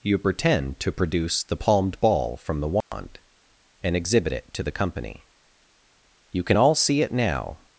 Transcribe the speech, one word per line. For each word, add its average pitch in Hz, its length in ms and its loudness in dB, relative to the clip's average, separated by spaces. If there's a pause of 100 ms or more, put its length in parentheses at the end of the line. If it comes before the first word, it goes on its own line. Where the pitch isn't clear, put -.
You 101 140 2
pretend 90 600 0
to - 120 -2
produce 82 520 -2
the - 120 -4
palmed 95 460 2
ball 67 340 2
from - 240 -4
the 73 80 -2
wand, 78 520 -4 (640)
and 87 120 0
exhibit 90 380 2
it - 220 -10
to 95 80 -6
the 76 80 -4
company.', 62 520 -6 (1080)
You 90 100 -2
can 95 160 2
all 131 180 6
see 147 280 0
it - 100 -2
now." 71 480 -2 (180)